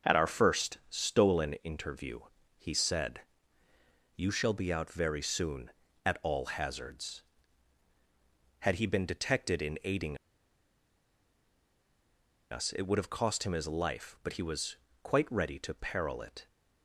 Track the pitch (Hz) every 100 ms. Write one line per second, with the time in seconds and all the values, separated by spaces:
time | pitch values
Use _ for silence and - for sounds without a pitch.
0 | 80 80 80 - 92 - - - - -
1 | - - 101 85 76 71 80 78 78 67
2 | 67 60 - _ _ _ - 76 - 85
3 | 64 - - _ _ _ _ _ _ _
4 | _ - 95 - 117 101 90 82 80 -
5 | 82 76 71 - 82 69 - - _ _
6 | 92 87 78 69 65 - 71 67 62 -
7 | - - _ _ _ _ _ _ _ _
8 | _ _ _ _ _ _ 101 90 107 98
9 | 90 90 - 131 - 85 76 78 95 95
10 | 78 71 _ _ _ _ _ _ _ _
11 | _ _ _ _ _ _ _ _ _ _
12 | _ _ _ _ _ 60 - - 92 101
13 | 95 - 113 - 101 82 78 80 85 64
14 | - - 87 - 85 76 - - _ _
15 | - 139 151 113 78 - - - - 98
16 | 78 62 57 - - _ _ _